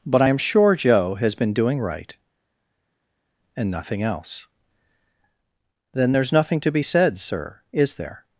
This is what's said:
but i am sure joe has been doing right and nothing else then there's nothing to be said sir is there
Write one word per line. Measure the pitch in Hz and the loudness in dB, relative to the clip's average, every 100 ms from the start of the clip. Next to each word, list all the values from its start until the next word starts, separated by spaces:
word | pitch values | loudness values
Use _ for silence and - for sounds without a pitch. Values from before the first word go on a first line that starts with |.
but | 156 127 | 2 2
i | 135 | 4
am | 135 | 2
sure | - 214 208 | 2 4 4
joe | 180 127 110 90 | 4 4 4 2
has | 98 113 | -2 -4
been | - 110 | -2 -2
doing | 104 117 143 | 0 0 -2
right | 101 80 82 - _ _ _ _ _ _ _ _ _ _ _ _ _ - | -6 -8 -12 -20 _ _ _ _ _ _ _ _ _ _ _ _ _ -6
and | 104 | -4
nothing | 87 - 101 | -4 -6 -4
else | 110 80 - - - _ _ _ _ _ _ _ _ _ _ _ _ _ _ | -4 -4 -6 -8 -10 _ _ _ _ _ _ _ _ _ _ _ _ _ _
then | 131 127 | -2 2
there's | 131 131 | 2 2
nothing | 156 151 160 | 2 2 -2
to | 156 | 0
be | 151 | 0
said | 143 175 180 92 | 2 2 0 0
sir | - 87 76 - _ | -4 -4 -8 -16 _
is | - 139 | 0 0
there | - 73 - _ | -2 -10 -14 _